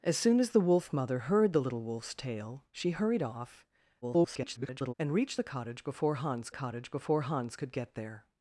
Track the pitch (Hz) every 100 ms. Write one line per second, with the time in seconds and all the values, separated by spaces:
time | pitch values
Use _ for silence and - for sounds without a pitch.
0 | - 165 233 240 240 220 175 175 - 143
1 | 123 127 120 208 214 156 131 120 113 113
2 | - - 131 110 107 135 _ - 175 165
3 | 214 233 131 117 123 - _ _ _ _
4 | 120 170 170 - 123 - 127 127 - 123
5 | 147 170 269 - 240 135 117 120 - -
6 | 156 143 147 120 113 - 127 117 120 147
7 | - 151 139 147 117 - 131 131 120 -
8 | 110 110 _ _